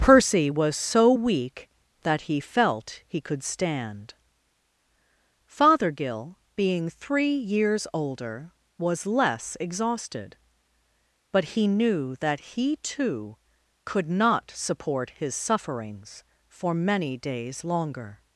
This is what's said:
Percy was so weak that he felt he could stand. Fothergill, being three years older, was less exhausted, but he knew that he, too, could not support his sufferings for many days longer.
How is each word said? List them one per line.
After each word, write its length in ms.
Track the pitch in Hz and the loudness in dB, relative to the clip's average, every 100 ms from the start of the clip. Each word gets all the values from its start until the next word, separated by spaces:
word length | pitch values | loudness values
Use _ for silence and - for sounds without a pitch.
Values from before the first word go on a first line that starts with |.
Percy 480 | - 262 - 196 147 | 10 8 8 2 2
was 260 | 147 151 | 2 0
so 380 | - - 226 233 | 0 0 6 6
weak 580 | 254 233 165 123 - - _ _ _ | 6 2 0 -2 -10 -20 _ _ _
that 200 | 165 151 | -2 -2
he 160 | - 147 | 0 -4
felt 640 | - 240 214 113 - - | 0 2 2 0 -8 -20
he 160 | _ 165 | _ -8
could 220 | - 143 | -4 -6
stand. 720 | - - 180 143 113 104 107 _ _ _ _ _ _ _ _ _ _ _ _ _ _ | -6 -4 -2 -2 -6 -10 -16 _ _ _ _ _ _ _ _ _ _ _ _ _ _
Fothergill, 920 | - 294 311 180 147 135 110 135 185 _ | 4 6 6 2 0 -4 -4 -8 -16 _
being 360 | - 190 180 165 | -2 0 2 -2
three 440 | - - 285 285 | -6 -2 0 2
years 520 | 285 208 208 214 214 - | 0 0 2 2 0 -2
older, 560 | 160 147 127 120 113 165 _ _ - | -4 -4 -4 -8 -8 -12 _ _ -4
was 300 | 175 170 196 | -2 -2 -2
less 500 | 240 214 113 - - | 0 0 -2 -8 -8
exhausted, 760 | 170 180 226 233 - 120 98 - _ _ _ _ _ _ _ _ _ | -8 -4 -2 -4 -8 -12 -12 -20 _ _ _ _ _ _ _ _ _
but 140 | 196 | -2
he 220 | 160 226 208 | 0 0 2
knew 480 | 202 233 180 131 131 | 2 2 0 -4 -4
that 240 | 156 147 | -2 -4
he, 360 | - - 269 302 | -6 -4 -4 -4
too, 540 | - - 254 123 107 110 _ _ _ _ | -6 -4 -4 -4 -8 -16 _ _ _ _
could 220 | - 202 160 | -4 -4 -2
not 460 | 185 233 214 - | 2 2 2 -4
support 580 | - - 170 - 135 123 - | -10 -6 -6 -4 -4 -4 -6
his 180 | 147 | -6
sufferings 880 | - - 220 - 123 107 104 98 - _ _ _ | -6 -2 -2 -2 -8 -8 -14 -18 -20 _ _ _
for 280 | - 175 | -6 -2
many 420 | 170 180 202 151 127 | 0 0 0 -2 -6
days 480 | 147 123 117 131 | -6 -6 -8 -10
longer. 560 | 170 170 156 127 107 104 _ | -4 -4 -4 -8 -12 -16 _